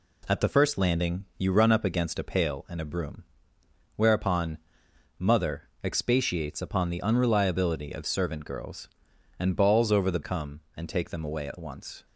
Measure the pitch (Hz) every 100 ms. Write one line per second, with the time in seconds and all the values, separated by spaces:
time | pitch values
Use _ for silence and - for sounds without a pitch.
0 | _ _ - 104 - 139 143 - 92 85
1 | 85 90 98 _ 92 92 113 110 98 85
2 | 85 - - 92 80 69 - 85 78 85
3 | 73 69 - _ _ _ _ _ _ -
4 | 110 107 98 90 82 78 _ _ _ _
5 | _ _ 92 117 82 71 _ _ 95 -
6 | - 127 127 87 76 - 87 98 87 87
7 | 101 120 123 104 98 87 87 78 73 62
8 | 78 - 87 78 73 64 71 - - _
9 | _ _ _ - 95 90 101 110 113 104
10 | 92 85 - 90 73 73 _ - 82 92
11 | 82 82 76 78 71 - 80 69 - -
12 | _